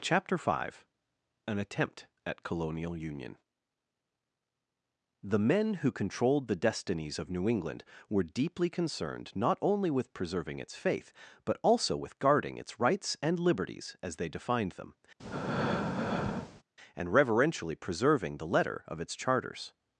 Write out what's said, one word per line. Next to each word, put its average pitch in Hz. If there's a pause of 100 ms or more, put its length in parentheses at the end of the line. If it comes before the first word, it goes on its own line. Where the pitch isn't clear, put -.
CHAPTER 185
five - (600)
AN 104
ATTEMPT - (180)
AT -
COLONIAL 82
UNION 71 (1800)
The 101
men 190
who 139
controlled 127
the 104
destinies 82
of 80
New 90
England 80 (260)
were 95
deeply 170
concerned 82
not 127
only 196
with 131
preserving 82
its 64
faith - (320)
but -
also 220
with 73
guarding 135
its -
rights 131
and 170
liberties 92
as 87
they 87
defined 98
them, 90 (2000)
and 87
reverentially 117
preserving 90
the 80
letter -
of 80
its -
charters. - (260)